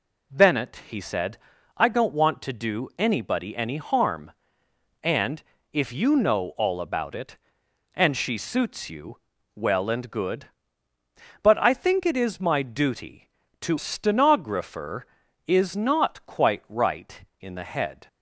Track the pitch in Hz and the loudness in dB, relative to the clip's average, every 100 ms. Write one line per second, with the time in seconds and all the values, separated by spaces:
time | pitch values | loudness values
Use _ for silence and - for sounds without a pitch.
0 | _ _ _ 139 190 123 123 - - 107 | _ _ _ 6 6 6 -2 -10 -10 -8
1 | - 92 92 113 _ _ _ - 233 240 | -4 -2 -2 -4 _ _ _ 0 2 2
2 | 214 147 156 - - 117 113 107 131 - | 0 2 2 2 -8 -6 -4 -4 -6 -2
3 | 226 165 101 90 90 101 113 147 - 254 | 0 0 -2 -4 -4 -6 -6 -6 -2 0
4 | 165 80 76 _ _ _ _ _ _ _ | 0 -2 -12 _ _ _ _ _ _ _
5 | 165 139 104 156 _ _ _ 151 135 123 | -2 0 -2 -4 _ _ _ -4 -4 -2
6 | 247 294 165 104 90 - 104 90 85 85 | 2 2 2 0 -2 -2 -2 -2 -4 -6
7 | 73 104 131 - _ _ _ _ _ - | -6 -10 -12 -18 _ _ _ _ _ 0
8 | 170 135 - 110 - 254 240 - - 78 | 0 0 -4 -6 -4 -2 -2 -6 -14 -12
9 | 80 120 _ _ _ - 107 95 101 120 | -14 -16 _ _ _ -2 0 2 0 -4
10 | 120 113 92 120 - _ _ _ _ _ | -4 -4 -4 -6 -12 _ _ _ _ _
11 | _ _ - - 208 214 233 262 359 381 | _ _ -20 2 4 6 4 2 2 2
12 | 349 262 240 180 180 143 131 113 147 117 | 2 0 -2 0 0 0 0 0 0 0
13 | 71 - _ _ _ _ - 156 - - | -10 -18 _ _ _ _ -4 -2 -4 -2
14 | 214 214 294 277 123 95 - 85 73 104 | 0 4 4 4 2 -4 -4 -10 -8 -10
15 | - _ _ _ - 185 190 196 233 311 | -12 _ _ _ 0 2 2 -2 0 2
16 | 285 - - - 123 104 _ 107 107 80 | 0 -2 -16 2 2 2 _ 0 0 -2
17 | - - - _ 95 90 87 147 87 64 | -14 -20 -20 _ -12 -10 -8 -6 -6 -8
18 | - _ | -20 _